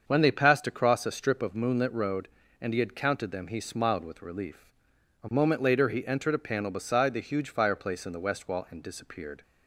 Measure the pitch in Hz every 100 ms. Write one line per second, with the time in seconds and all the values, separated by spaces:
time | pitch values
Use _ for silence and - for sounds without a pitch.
0 | _ 143 151 - 143 147 - - 120 120
1 | 110 - - 127 107 101 123 123 127 117
2 | 101 95 90 _ _ _ 120 113 113 -
3 | 143 143 101 95 90 110 - 117 113 95
4 | 82 - 85 90 87 - _ _ _ _
5 | _ _ 107 123 151 156 131 127 135 120
6 | 127 135 156 151 - 107 104 92 - 120
7 | 135 117 - 147 139 - 107 95 101 90
8 | 95 87 95 98 - 90 - 85 76 -
9 | - - 76 71 _ _